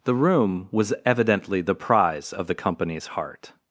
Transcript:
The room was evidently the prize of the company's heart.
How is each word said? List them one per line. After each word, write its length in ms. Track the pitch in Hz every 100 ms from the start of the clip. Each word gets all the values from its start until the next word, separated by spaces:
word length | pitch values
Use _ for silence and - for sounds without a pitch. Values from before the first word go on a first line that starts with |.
The 120 | -
room 520 | 123 160 175 104 92 92
was 240 | 110 104 -
evidently 560 | 123 120 113 101 - 95
the 140 | 87
prize 580 | 92 - 113 87 78 -
of 140 | - 87
the 80 |
company's 520 | 90 95 82 85 78 -
heart. 440 | - 73 - - _ _